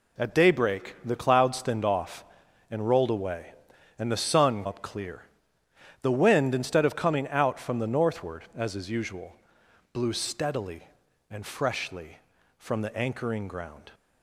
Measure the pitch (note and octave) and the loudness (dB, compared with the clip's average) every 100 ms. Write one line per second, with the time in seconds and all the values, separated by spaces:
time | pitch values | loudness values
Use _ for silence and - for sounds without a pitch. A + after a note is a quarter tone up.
0 | _ - A#2+ D#3 F3+ C3 A2+ G2 - - | _ -6 0 6 6 6 2 0 -8 -12
1 | A#2 A#2+ - B2+ B2+ B2+ - A2 G#2 F#2+ | -6 -2 4 6 6 2 -4 0 0 0
2 | E2 - - - _ _ _ A2 G#2+ B2+ | -2 -14 -20 -20 _ _ _ -4 2 2
3 | B2+ A2 F#2+ E2+ - - _ _ _ - | 4 0 -4 -6 -10 -20 _ _ _ -6
4 | A#2 A2+ - E3 C#3+ A2 G2 - - G#2+ | -2 -2 2 4 4 2 -6 -8 -10 -10
5 | F#2 D2 - _ _ _ _ _ - _ | -10 -12 -20 _ _ _ _ _ -20 _
6 | C3 B2+ G3+ F#3 C3+ B2+ B2+ D#3+ D3+ - | 0 4 6 6 4 0 2 2 2 2
7 | E3+ D3 C3+ C#3+ C#3 - - A#2+ A2+ C3+ | 0 0 0 2 2 0 -4 -2 0 2
8 | E3 - F2 D#2+ - - A2+ G2 F#2 A#2 | 0 0 -12 -12 -14 -6 -6 -4 -4 -4
9 | G#2+ F#2+ E2+ - _ _ _ _ _ A#2+ | -4 -10 -14 -18 _ _ _ _ _ -4
10 | A#2+ A2 - - D3 C3+ F#2+ E2 - _ | -2 -2 -6 -4 -4 -4 -6 -12 -16 _
11 | _ _ _ G#2 G2+ - C3+ A#2 - F#2 | _ _ _ -14 -12 -2 -2 -2 -8 -10
12 | D#2 - _ _ _ _ - A2+ G#2 - | -14 -20 _ _ _ _ -4 -4 -2 -2
13 | B2 A#2+ A#2+ A2 G2 F2+ E2 D2 - _ | -4 -4 -4 -4 -6 -10 -12 -14 -20 _
14 | _ _ | _ _